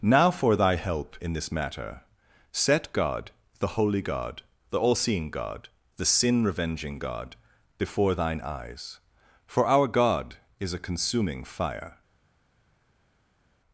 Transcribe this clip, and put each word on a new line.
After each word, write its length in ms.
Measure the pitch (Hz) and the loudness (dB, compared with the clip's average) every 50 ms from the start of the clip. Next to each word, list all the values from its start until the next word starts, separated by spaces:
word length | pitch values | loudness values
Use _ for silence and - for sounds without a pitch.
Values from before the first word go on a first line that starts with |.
| 101 | 6
Now 280 | 104 127 139 165 180 | 6 6 6 6 4
for 240 | - - - 120 107 | 2 2 2 2 4
thy 220 | 95 98 92 92 | 4 4 2 2
help 420 | 82 85 98 85 76 71 - - - | 0 -2 -4 -4 -4 -6 -8 -12 -8
in 140 | - 85 82 | -6 -4 -4
this 160 | 80 - - | -4 -4 -4
matter, 520 | 82 78 73 69 - 71 58 52 57 - _ _ _ _ _ _ _ _ _ _ | -4 -4 -4 -4 -6 -8 -10 -10 -12 -14 _ _ _ _ _ _ _ _ _ _
set 400 | - - - - 143 156 - - | -4 -2 2 2 2 2 0 -2
God, 400 | - 104 85 73 64 58 57 - _ _ _ _ _ | -2 0 0 0 -2 -4 -8 -10 _ _ _ _ _
the 160 | _ - - - | _ -6 -2 0
holy 260 | 113 107 104 101 98 | 2 2 2 2 0
God, 440 | 95 - 73 65 60 60 - - _ _ _ _ _ _ | -2 -2 -4 -4 -4 -6 -10 -12 _ _ _ _ _ _
the 80 | - | -2
all 160 | - 104 123 | 2 2 2
seeing 380 | 120 - - 123 110 87 78 76 | 2 2 2 0 0 -2 -2 -4
God, 400 | - 67 57 52 50 - - - _ _ _ _ _ | -6 -6 -6 -6 -8 -10 -14 -20 _ _ _ _ _
the 80 | - 92 | -4 -2
sin 400 | - - - 120 120 123 120 113 | 0 2 2 4 4 4 4 2
revenging 540 | 101 82 - 87 82 80 76 80 73 71 67 | 2 0 0 -2 -2 -2 -4 -6 -8 -8 -6
God, 380 | 69 65 60 57 64 62 - - _ _ _ _ _ _ _ _ | -6 -6 -6 -8 -10 -12 -16 -20 _ _ _ _ _ _ _ _
before 360 | 98 - - - 101 95 92 | -6 -4 0 2 2 2 2
thine 280 | 85 82 82 80 76 | 2 0 -2 -2 -4
eyes; 580 | 57 71 73 65 60 60 60 - - - - - _ _ _ _ _ _ _ _ _ | -6 -8 -8 -8 -10 -12 -14 -14 -14 -16 -16 -20 _ _ _ _ _ _ _ _ _
'for 200 | _ - 131 123 | _ 2 2 4
our 220 | - 139 143 143 123 | 6 6 4 4 4
God 480 | 98 123 120 117 92 73 64 60 - - _ _ _ _ | 4 4 4 4 2 0 -2 -8 -16 -20 _ _ _ _
is 140 | 101 90 87 | -6 -4 -4
a 100 | 87 - | -6 -4
consuming 640 | - 90 82 - - - 120 107 85 69 64 65 | -4 -4 -2 -2 0 0 2 0 0 -2 -6 -10
fire.' 500 | - - - 90 73 57 52 - 82 - _ _ _ _ _ _ _ _ _ _ _ _ _ _ _ _ _ _ _ _ _ _ _ _ _ _ _ _ _ _ _ _ _ _ _ | -12 -6 -4 -4 -4 -4 -8 -10 -14 -16 _ _ _ _ _ _ _ _ _ _ _ _ _ _ _ _ _ _ _ _ _ _ _ _ _ _ _ _ _ _ _ _ _ _ _